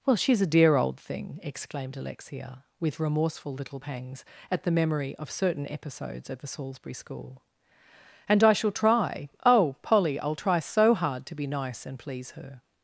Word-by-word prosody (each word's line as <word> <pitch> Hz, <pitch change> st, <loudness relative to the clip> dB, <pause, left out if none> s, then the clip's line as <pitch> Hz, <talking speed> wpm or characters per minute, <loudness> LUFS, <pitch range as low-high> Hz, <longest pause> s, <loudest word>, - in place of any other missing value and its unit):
"Well, 265 Hz, -3 st, +5 dB
she's 225 Hz, +1 st, +3 dB
a 170 Hz, -5 st, +1 dB
dear 160 Hz, -3 st, +8 dB
old 65 Hz, -, 0 dB
thing," -, -, -9 dB
exclaimed 135 Hz, -1 st, -8 dB
Alexia, 135 Hz, 0 st, -11 dB
with 160 Hz, -2 st, -2 dB
remorseful 155 Hz, -2 st, -1 dB
little 135 Hz, 0 st, -9 dB
pangs 130 Hz, -1 st, -10 dB, 0.3 s
at 185 Hz, -, -2 dB
the 175 Hz, -, 0 dB
memory 155 Hz, -4 st, +1 dB
of 155 Hz, -, -10 dB
certain 170 Hz, -7 st, -2 dB
episodes 140 Hz, -, -9 dB
at 130 Hz, -, -7 dB
the 140 Hz, -, -11 dB
'Salisbury 130 Hz, -, -9 dB
School,' 65 Hz, +1 st, -12 dB, 0.8 s
"and 210 Hz, +1 st, +4 dB
I 220 Hz, -1 st, +9 dB
shall 210 Hz, 0 st, 0 dB
try 220 Hz, -8 st, +2 dB, 0.2 s
oh, 200 Hz, -, +6 dB
Polly, 175 Hz, -10 st, +3 dB
I'll 150 Hz, +1 st, -3 dB
try 180 Hz, 0 st, +1 dB
so 215 Hz, +9 st, +5 dB
hard 140 Hz, -, -3 dB
to 165 Hz, -, -10 dB
be 145 Hz, -1 st, -5 dB
nice 135 Hz, -4 st, -5 dB
and 130 Hz, -1 st, -10 dB
please 125 Hz, -2 st, -9 dB
her." 135 Hz, -2 st, -15 dB
145 Hz, 180 wpm, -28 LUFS, 135-175 Hz, 0.8 s, I